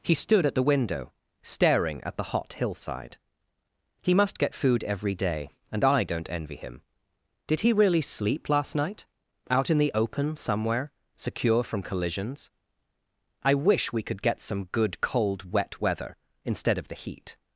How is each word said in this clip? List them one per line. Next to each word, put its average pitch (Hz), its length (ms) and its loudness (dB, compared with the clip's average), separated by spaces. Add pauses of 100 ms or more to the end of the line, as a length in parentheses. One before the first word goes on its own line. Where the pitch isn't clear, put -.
He - 140 2
stood 180 320 4
at - 80 0
the 131 80 2
window 127 500 0 (300)
staring 92 640 2
at - 140 -6
the - 180 -6
hot - 220 -4
hillside. 67 580 -6 (840)
"He 180 120 2
must 196 240 2
get - 160 0
food 123 300 2
every 101 300 -2
day, 80 340 -2 (240)
and 110 140 0
I 131 180 4
don't 85 260 -4
envy 78 260 -6
him. 62 260 -14 (640)
Did 156 140 0
he 233 100 4
really 190 300 4
sleep - 480 -2
last 143 260 0
night? 160 300 -4 (440)
Out 131 200 2
in 156 80 4
the 147 160 4
open 143 420 0
somewhere, 113 560 -2 (240)
secure 117 480 2
from 101 220 -4
collisions. 98 680 -4 (960)
I 139 100 4
wish 151 400 2
we 117 80 0
could 104 220 -6
get - 180 0
some 98 300 -2
good 95 300 0
cold 98 520 -2
wet 101 260 -2
weather 85 380 -2 (260)
instead 107 360 0
of 80 100 -10
the - 140 -12
heat. - 340 -12 (180)